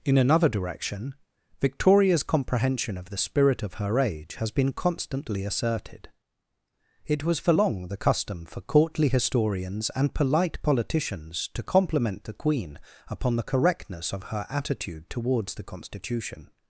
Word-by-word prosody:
In 135 Hz, -3 st, +4 dB
another 155 Hz, +5 st, +6 dB
direction 105 Hz, +5 st, -5 dB, 0.4 s
Victoria's 185 Hz, +5 st, +5 dB
comprehension 130 Hz, -, 0 dB
of 90 Hz, +2 st, -12 dB
the 100 Hz, -2 st, -1 dB
spirit 140 Hz, +5 st, +3 dB
of 100 Hz, -4 st, -6 dB
her 105 Hz, +4 st, 0 dB
age 80 Hz, -, -2 dB
has 110 Hz, -, -3 dB
been 135 Hz, +4 st, +1 dB
constantly 135 Hz, -, -3 dB
asserted. 115 Hz, +2 st, -3 dB, 1.0 s
It 150 Hz, -1 st, -1 dB
was 170 Hz, 0 st, +1 dB
for 170 Hz, -, +4 dB
long 110 Hz, -, +2 dB
the 100 Hz, -, -6 dB
custom 90 Hz, -3 st, -1 dB
for -, -, -11 dB
courtly 155 Hz, +1 st, +3 dB
historians 110 Hz, -5 st, 0 dB
and 140 Hz, +2 st, +1 dB
polite 155 Hz, +5 st, +1 dB
politicians 110 Hz, -, -1 dB
to 120 Hz, -, -5 dB
compliment 155 Hz, -, +1 dB
the 110 Hz, -, -8 dB
Queen 120 Hz, -, -2 dB, 0.3 s
upon 120 Hz, -2 st, -1 dB
the 115 Hz, -, -3 dB
correctness 130 Hz, -, 0 dB
of 95 Hz, -1 st, -8 dB
her 105 Hz, -1 st, -3 dB
attitude 115 Hz, -, -4 dB
towards 120 Hz, -3 st, -1 dB
the -, -, -10 dB
Constitution. 120 Hz, -2 st, -7 dB
125 Hz, 145 wpm, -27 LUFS, 100-145 Hz, 1.0 s, another